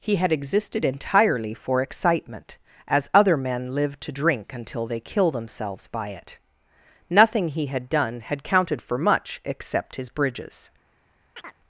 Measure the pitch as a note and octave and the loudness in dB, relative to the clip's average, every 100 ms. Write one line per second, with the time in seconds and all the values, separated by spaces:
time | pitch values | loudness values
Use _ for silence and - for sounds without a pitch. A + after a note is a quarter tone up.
0 | - G3 F3+ D#3 C#3 G3 - C#3 D3 C3+ | 0 0 2 0 0 0 0 0 -2 -2
1 | - G3 A3 B2+ A2 A2+ - B2+ C3 - | 2 4 4 2 -2 -6 -2 0 0 0
2 | F3+ E3+ - A2 - - _ - - C#3+ | 2 0 -4 -14 -12 -16 _ -20 0 0
3 | - G3 G3+ D3 C3 B2 B2+ C3+ D3 C#3 | 6 6 6 2 0 -2 -2 -2 -2 -2
4 | - C#3 D#3 B2+ G2 B2 A2+ B2 A#2 A#2 | -8 0 0 0 -6 -8 -6 -4 -4 -4
5 | - G#3+ F3+ C3 A2+ - G#2 F#2+ - A2+ | -2 2 2 0 -4 -4 -4 -6 -8 -8
6 | G#2 F#2+ - - _ _ _ _ _ _ | -8 -10 -12 -14 _ _ _ _ _ _
7 | _ F#3 A3 G#3+ E3+ D3 C#3 C3+ B2+ D3+ | _ 6 6 4 -2 -2 -2 -4 0 0
8 | A#2 A#2+ - C#3+ - F#3+ F3+ C3+ - B2 | 0 -4 -6 -6 2 2 2 -4 -2 0
9 | F#3 F3 - - - - - A2 - - | 2 2 -2 -10 -8 -4 -2 -2 -4 -10
10 | B2+ - C#3 B2 - - - _ _ _ | -8 -2 -2 -2 -8 -8 -8 _ _ _
11 | _ _ _ - - _ | _ _ _ -20 -20 _